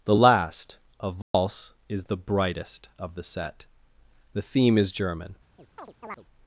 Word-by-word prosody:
The 105 - +5
last, 105 -8 +5 0.2
a 95 - -4
valse, 95 +1 -2 0.2
is 100 -3 -5
the 105 - -3
brightest 90 -2 -3
of 90 -1 -11
the 85 - -10
set. 85 - -8 0.7
The 100 - -3
theme 120 0 +4
is 100 -3 +3
German. 95 -1 -5
95 Hz, 130 wpm, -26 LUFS, 90-105 Hz, 0.7 s, The